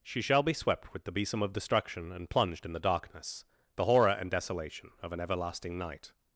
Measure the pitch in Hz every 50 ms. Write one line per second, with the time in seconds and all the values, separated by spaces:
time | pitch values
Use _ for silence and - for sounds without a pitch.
0 | _ - - 127 107 - 139 143 143 160 - - - 120 90 - - - - 98
1 | _ - 87 101 104 - - 110 101 98 98 101 - - 117 110 - - - 90
2 | 82 85 90 90 90 - - 131 110 92 82 - - 85 82 82 82 98 90 85
3 | - - - 78 - - - - - _ _ _ _ _ _ - 90 104 123 127
4 | 117 98 101 - 92 92 92 90 - - 95 87 78 76 - - - 82 _ _
5 | - 85 85 85 87 85 95 90 87 85 87 - - 90 87 90 90 82 73 -
6 | - - _ _ _ _ _